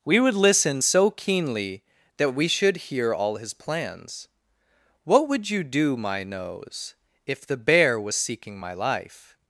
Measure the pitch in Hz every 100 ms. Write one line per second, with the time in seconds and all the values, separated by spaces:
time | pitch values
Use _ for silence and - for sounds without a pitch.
0 | - 208 262 202 196 196 160 135 - 185
1 | 202 - - 190 156 110 98 95 _ _
2 | _ - 147 127 156 - 196 185 - 135
3 | 117 101 104 104 110 - - 160 113 87
4 | - - - _ _ _ _ _ _ _
5 | 151 233 302 277 202 202 147 139 151 120
6 | 107 98 95 95 90 90 - - - _
7 | _ _ - 135 - 135 113 170 151 117
8 | 104 - - 117 - 98 90 90 120 110
9 | 87 - - _